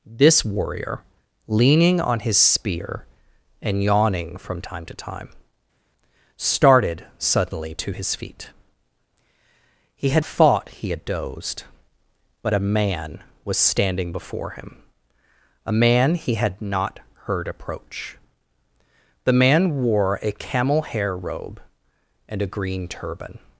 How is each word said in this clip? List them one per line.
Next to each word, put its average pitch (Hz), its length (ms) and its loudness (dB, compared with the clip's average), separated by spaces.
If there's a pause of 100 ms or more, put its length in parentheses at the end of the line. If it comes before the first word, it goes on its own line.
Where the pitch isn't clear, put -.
This 127 380 4
warrior, 95 580 -4 (460)
leaning 156 540 4
on 113 200 -2
his 110 160 0
spear, - 680 -2 (560)
and 101 220 0
yawning 98 540 2
from 92 220 -8
time 85 260 -10
to - 100 -16
time, 92 340 -12 (1040)
started 113 720 4 (140)
suddenly 82 560 -2
to - 160 -6
his - 240 -6
feet. - 340 -14 (1500)
He 139 140 -2
had 156 160 4
thought 127 460 4
he - 200 -8
had 85 160 -4
dozed, 76 600 -6 (760)
but 104 140 0
a 101 40 2
man 98 640 -2 (220)
was 101 120 -2
standing 92 540 0
before 92 400 -8
him, - 260 -14 (880)
a 110 60 -2
man 120 440 4
he - 180 -4
had 101 260 -2
not 98 400 -4 (260)
heard 87 220 -4
approach. - 680 -10 (1080)
The 127 80 4
man 139 500 4
wore 104 400 2
a 107 80 0
camel 135 500 -2
hair 101 340 -4
robe 87 460 -8 (640)
and 104 140 -6
a 101 60 -2
green 92 400 -4
turban. - 540 -10 (200)